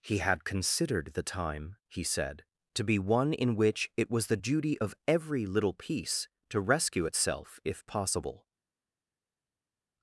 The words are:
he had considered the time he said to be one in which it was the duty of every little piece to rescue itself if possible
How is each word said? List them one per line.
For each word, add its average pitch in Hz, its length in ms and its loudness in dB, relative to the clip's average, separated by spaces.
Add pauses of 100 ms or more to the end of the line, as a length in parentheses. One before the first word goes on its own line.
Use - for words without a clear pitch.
he 107 160 -2
had 90 260 0
considered 98 680 -2
the 87 100 -4
time 80 540 -6 (100)
he - 160 -6
said 73 400 -4 (320)
to 117 80 0
be 104 140 4
one 117 360 4
in 123 220 2
which 107 400 2
it 113 140 0
was 120 180 0
the 113 100 2
duty 143 420 0
of 101 160 -2 (140)
every 151 380 2
little 98 280 2
piece - 540 -4 (220)
to 107 100 0
rescue 98 460 2
itself - 600 -2
if - 220 -4
possible 85 600 -4 (1600)